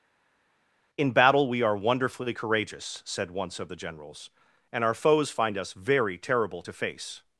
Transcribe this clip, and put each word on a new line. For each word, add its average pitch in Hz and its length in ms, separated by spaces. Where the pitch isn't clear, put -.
"In 139 140
battle 135 360
we 120 140
are 107 140
wonderfully 120 580
courageous," 107 760
said 98 240
once 90 300
of 90 80
the 90 100
generals, 78 540
"and 120 100
our 113 120
foes 156 340
find 110 300
us 90 160
very 104 420
terrible 101 460
to - 120
face. - 500